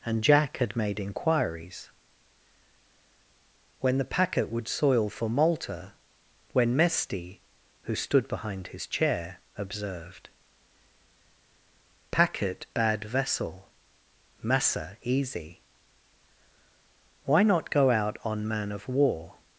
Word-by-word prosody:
And 115 -1 -1
Jack 145 +2 +5
had 120 -6 -1
made 105 -2 -1
inquiries 100 - -2 1.9
when 130 0 +2
the 135 - 0
packet 180 -2 0
would 115 -1 -4
soil 125 -7 +3
for 110 +1 -4
Malta, 155 +6 0 0.6
when 125 -1 +3
Mesty, 100 - 0 0.4
who - - -3
stood - - +2
behind 95 -5 -6
his - - -8
chair, 85 +1 -1 0.2
observed: 95 -3 -8 1.8
"Packet 95 -2 +1
bad 110 -1 +1
vessel, 110 -6 -2 0.7
Massa 90 +7 +1
Easy. 125 - -3 1.6
Why 155 +7 +5
not 200 -6 +3
go 140 -3 +5
out 105 -3 +1
on 110 -1 -3
man 105 -2 -3
of 105 0 -8
war?" 130 - 0
110 Hz, 100 wpm, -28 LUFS, 100-135 Hz, 1.9 s, Jack